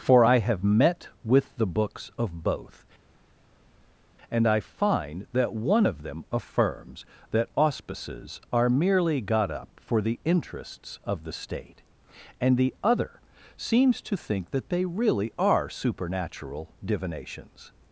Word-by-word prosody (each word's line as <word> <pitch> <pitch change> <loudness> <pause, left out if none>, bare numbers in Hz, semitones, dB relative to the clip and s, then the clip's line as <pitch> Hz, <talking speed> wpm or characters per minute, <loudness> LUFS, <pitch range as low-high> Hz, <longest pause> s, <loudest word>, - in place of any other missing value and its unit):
For 125 -2 +8
I 125 +2 +7
have 105 -4 -1
met 120 +13 +4 0.2
with 130 +5 +3
the 115 -3 +1
books 105 +1 -3
of 85 -8 -4
both, - - -4 1.4
and 115 -1 +3
I 110 0 +3
find 90 - -2
that 125 -1 +2
one 170 - +3
of 75 -7 0
them 80 0 -9
affirms - - -2 0.3
that 115 +1 +1
auspices 150 -2 -2
are 120 0 +3
merely 165 +1 +3
got 110 -1 +1
up - - -8
for 115 - 0
the 115 +3 -2
interests 170 +1 -3
of - - -4
the - - -8
state, - - -9 0.6
and 130 0 +4
the 130 +1 +2
other 235 +3 +1 0.4
seems 250 +2 +3
to 200 - -3
think 100 - -5
that 135 - -3
they 180 +1 +1
really 170 - 0
are - - +3
supernatural 85 -3 -5
divinations. 95 -6 -6
115 Hz, 135 wpm, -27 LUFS, 100-155 Hz, 1.4 s, For